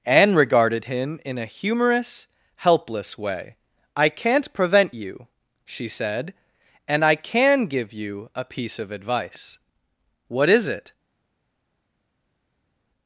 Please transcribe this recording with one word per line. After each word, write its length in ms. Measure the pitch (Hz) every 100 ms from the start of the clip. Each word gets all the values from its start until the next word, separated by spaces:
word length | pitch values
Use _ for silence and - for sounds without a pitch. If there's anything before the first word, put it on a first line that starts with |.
Anne 300 | - 143 202
regarded 500 | 180 127 123 113 113
him 340 | 120 127 135 160
in 140 | 139 127
a 80 |
humorous, 800 | 110 - 196 233 240 240 240 - - _ _ _
helpless 600 | 180 165 - 110 98 -
way. 380 | 104 92 98 - _ _ _
"I 140 | - 156
can't 420 | - 233 269 -
prevent 420 | - 180 202 196
you," 340 | 117 98 - 123 _ _ _
she 240 | - - 117
said, 460 | - 110 107 156 - _ _ _ _ -
"and 160 | 151
I 120 | 156 156
can 500 | - 233 269 277 196
give 260 | 131 107
you 380 | 107 104 101 113
a 100 | -
piece 340 | 127 - 113 -
of 140 | 98
advice." 680 | 101 98 120 90 - - - _ _ _ _ _ _ _
"What 200 | 120 151
is 180 | 226 175
it?" 240 | 95 - _ _ _ _ _ _ _ _ _ _ _ _ _ _ _ _ _ _ _ _ _